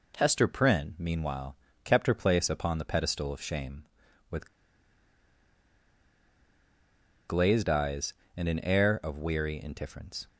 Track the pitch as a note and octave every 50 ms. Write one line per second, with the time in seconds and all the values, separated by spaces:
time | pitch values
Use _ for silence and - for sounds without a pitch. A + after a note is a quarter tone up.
0 | _ _ - - D#3 D#3 - - A#2+ - - - C3 C3+ G#2+ D2+ C#2+ D#2+ - D#2+
1 | F2 E2+ E2 E2 D#2 D2 C2+ C2+ C2+ C2+ - _ _ _ _ _ _ - B2 B2
2 | - - A#2 - - G2 F2+ F2 - - D#2+ - - E2+ E2 D#2+ D2 - - E2
3 | D2 D2 - - D2 C#2+ C#2+ - - - D#2+ D2+ C2+ C2 C#2 D2 D2 _ _ _
4 | _ _ _ _ _ _ F2 D#2+ - _ _ _ _ _ _ _ _ _ _ _
5 | _ _ _ _ _ _ _ _ _ _ _ _ _ _ _ _ _ _ _ _
6 | _ _ _ _ _ _ _ _ _ _ _ _ _ _ _ _ _ _ _ _
7 | _ _ _ _ _ - F2 F2 F2 F#2+ G#2+ A#2 G2 E2+ D#2 D2 D2 C#2+ C#2+ C#2+
8 | - - - _ _ _ _ E2 F2 E2+ E2 D#2 - F2+ F#2+ G2 G2+ G#2 G#2+ -
9 | - D#2+ D2 D2 D2+ E2 D#2+ D#2 D#2 D#2 D#2 D2+ - D2+ C#2+ - - - - -
10 | - F#2 - - - _ _